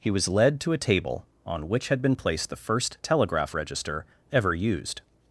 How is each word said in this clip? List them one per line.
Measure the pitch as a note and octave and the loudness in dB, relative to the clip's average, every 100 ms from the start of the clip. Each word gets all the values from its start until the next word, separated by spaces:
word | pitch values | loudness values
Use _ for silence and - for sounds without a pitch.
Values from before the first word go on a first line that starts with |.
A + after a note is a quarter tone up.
He | - | 2
was | G2 F2+ | 0 2
led | G2 B2+ D3 | 4 4 4
to | E3+ | -2
a | D#3 | -2
table | - F#2 C2+ B1+ - _ | 2 2 2 -8 -10 _
on | - E2+ D#2 | -8 -6 -2
which | A#2 - | -2 0
had | C3+ | 0
been | C3+ | 2
placed | B2+ F#2 E2 - | 2 0 -2 -4
the | |
first | - - A2+ - - | -8 -2 -2 -2 -8
telegraph | - D#3+ G2 D#2+ D2 | 0 2 2 0 -2
register | D#2+ D2+ C#2 - D#2 - _ _ | -4 -6 -6 -6 -8 -10 _ _
ever | C3+ F#2+ | 2 2
used. | E2+ A2 F2+ - - _ _ _ | 0 0 -2 -4 -12 _ _ _